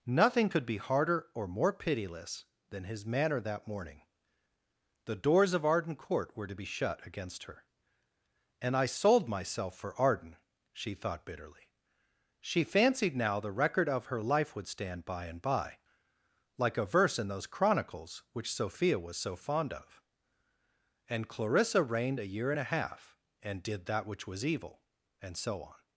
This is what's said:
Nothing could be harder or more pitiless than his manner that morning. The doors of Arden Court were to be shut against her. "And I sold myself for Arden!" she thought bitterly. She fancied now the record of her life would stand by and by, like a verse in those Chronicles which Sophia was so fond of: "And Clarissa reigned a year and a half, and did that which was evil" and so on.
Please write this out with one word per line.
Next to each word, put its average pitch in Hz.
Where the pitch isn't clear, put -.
Nothing 202
could 160
be 113
harder 156
or 104
more 127
pitiless 101
than 98
his 104
manner 135
that 104
morning. 85
The 110
doors 175
of 156
Arden 160
Court 123
were 104
to 95
be 95
shut 95
against 90
her. -
"And 127
I 135
sold 202
myself 95
for -
Arden!" 90
she 101
thought 90
bitterly. 76
She -
fancied 202
now 107
the 104
record 147
of 127
her 117
life 143
would 98
stand 90
by 87
and 85
by, 127
like 120
a 104
verse 180
in 107
those 98
Chronicles 113
which -
Sophia 120
was 87
so 95
fond 143
of: -
"And 113
Clarissa 160
reigned 123
a 104
year 110
and 147
a 135
half, -
and 101
did 98
that 107
which 104
was 95
evil" 139
and 92
so 101
on. -